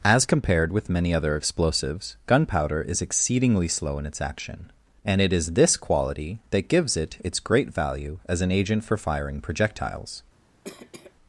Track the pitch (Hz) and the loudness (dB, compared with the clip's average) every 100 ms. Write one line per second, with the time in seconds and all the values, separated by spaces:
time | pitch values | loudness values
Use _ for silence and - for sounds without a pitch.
0 | 101 123 - 156 - 85 80 101 - 87 | 6 4 4 2 4 2 4 0 0 0
1 | 87 82 76 76 - - 82 - 67 80 | 2 2 2 -2 -2 0 0 0 -4 -6
2 | - - - 131 156 82 76 76 - 87 | -10 -16 2 2 4 0 0 -2 -2 -4
3 | 90 - - 123 127 104 85 - 76 71 | -2 -2 0 2 4 4 2 -2 -4 -4
4 | 73 - 71 - - - 85 _ _ _ | -6 -6 -6 -6 -12 -14 -16 _ _ _
5 | 104 98 98 90 80 85 170 - - 76 | -2 2 4 2 2 4 4 2 0 0
6 | 67 73 76 110 _ 202 190 175 147 123 | 0 -4 -8 -10 _ -2 2 0 2 -2
7 | 117 - - - - 123 - - 73 69 | -4 -6 -6 -6 2 2 2 -4 -4 -4
8 | 73 78 - 87 92 95 95 107 - 104 | -8 -12 -4 -2 2 2 2 -2 -2 -2
9 | - 73 71 71 - 78 107 - 67 - | 0 -2 -4 -6 -8 -2 -2 0 -8 -8
10 | - - _ _ _ _ - - - - | -12 -16 _ _ _ _ -20 -18 -20 -20
11 | - _ | -20 _